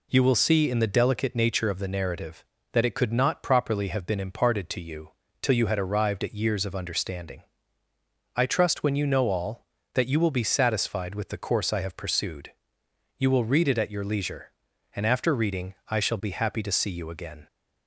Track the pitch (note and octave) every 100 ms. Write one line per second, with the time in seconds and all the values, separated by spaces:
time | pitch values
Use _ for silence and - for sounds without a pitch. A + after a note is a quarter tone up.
0 | _ B2+ B2+ B2 - D#3+ D3+ A#2 A2 A#2
1 | B2 B2 B2+ A#2 A#2 - A2 F#2 F#2+ G2
2 | F#2 F2 F#2 - _ _ _ A#2+ A#2 -
3 | A2+ A#2 C#3 - - B2+ - G#2 G2 F#2
4 | F#2 G2+ F#2+ - A#2+ A2 F2 - E2 D#2
5 | D#2 _ _ _ - A#2+ G#2 G#2 F#2+ G#2
6 | G#2+ G2 G2 G#2 A2 G#2 G#2 F#2 F2 E2
7 | - F2+ F2 C2+ _ _ _ _ _ _
8 | _ _ _ - B2+ - F3 - D3 C#3
9 | D3 C3+ A#2+ F#2 F2+ A#2 _ _ _ -
10 | B2 D3 E3 C3 A2+ - B2 G#2+ - F#2+
11 | F2+ G2+ G2 F#2 - A#2 - G#2 F#2 -
12 | - - F#2+ D2+ - _ _ _ _ _
13 | _ _ C3 C3 A2 D3 D3+ A2+ G#2 G2+
14 | G2+ G#2+ F#2+ D2+ - _ _ _ _ -
15 | G#2+ B2+ E3+ B2+ A2 F#2 F#2 - - A2
16 | - G#2+ G#2 - A2 A2+ G#2 - G#2 E2+
17 | D#2+ E2 E2 D2+ D2 _ _ _